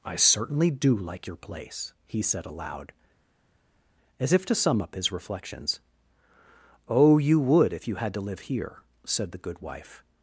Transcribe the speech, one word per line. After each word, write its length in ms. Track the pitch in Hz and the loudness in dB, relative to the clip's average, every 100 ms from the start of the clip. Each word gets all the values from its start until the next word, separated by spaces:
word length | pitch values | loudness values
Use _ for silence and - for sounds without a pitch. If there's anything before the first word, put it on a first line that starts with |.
"I 120 | - | -8
certainly 560 | - - 104 113 147 170 | 0 2 2 -2 0 0
do 260 | 135 139 110 | 2 2 2
like 300 | 87 92 - | -2 -8 -10
your 80 | |
place," 580 | 85 - 82 - - - _ _ | -12 -12 -12 -12 -14 -14 _ _
he 140 | 113 | -4
said 240 | 98 92 | -2 -4
aloud, 460 | 82 80 76 73 73 _ _ _ _ _ _ _ _ _ _ _ _ _ | -6 -10 -10 -10 -14 _ _ _ _ _ _ _ _ _ _ _ _ _
as 120 | 127 | 2
if 140 | 185 - | 2 2
to 80 | |
sum 260 | 226 175 117 | 0 2 0
up 180 | 87 95 | -2 -6
his 160 | - | -4
reflections. 680 | 92 - 95 - 67 67 - _ _ _ _ _ _ _ _ _ _ - | -6 -6 -10 -8 -10 -8 -8 _ _ _ _ _ _ _ _ _ _ -2
"Oh, 300 | 120 151 151 | 6 8 8
you 220 | 143 160 | 6 2
would 320 | 131 165 117 | 6 4 4
if 160 | 82 - | 0 -6
you 80 | 98 | -4
had 180 | 110 | -4
to 60 | 101 | -4
live 200 | 101 95 | -6 -8
here," 440 | - 123 85 - _ _ - | -6 -6 -6 -12 _ _ -6
said 260 | - 95 | -4 -4
the 60 | 90 | -8
good 220 | 90 80 | -10 -10
wife. 420 | 85 69 - - _ _ | -10 -12 -16 -20 _ _